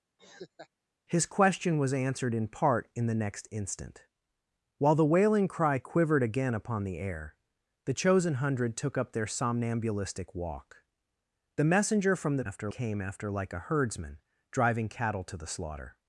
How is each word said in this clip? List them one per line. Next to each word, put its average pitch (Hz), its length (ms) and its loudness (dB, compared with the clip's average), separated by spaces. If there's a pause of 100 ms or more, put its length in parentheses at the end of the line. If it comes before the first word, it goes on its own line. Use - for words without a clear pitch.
(1080)
His 170 160 0
question 185 540 2
was 135 160 0
answered 131 400 -2
in 110 140 -2
part 135 460 0
in 120 120 -2
the 113 80 0
next 107 360 -4
instant. - 540 -8 (720)
While 147 180 4
the 156 120 4
wailing 196 420 4
cry 147 300 2
quivered 156 440 2
again 127 320 0
upon 107 300 -2
the 92 140 -4
air, 80 400 -8 (480)
the 135 80 0
chosen 185 400 4
hundred 123 420 0
took 143 220 -2
up 123 140 -2
their 110 140 -2
somnambulistic 113 1080 -2
walk. 82 480 -8 (760)
The 147 80 2
messenger 196 500 4
from 147 220 -2
the 131 80 -2
after 104 300 -6
came 107 320 -4
after 98 300 -6
like 98 220 -4
a 87 60 -6
herdsman 101 600 -2 (320)
driving 117 380 2
cattle 104 340 -4
to - 140 -10
the 82 100 -10
slaughter. 76 480 -10 (140)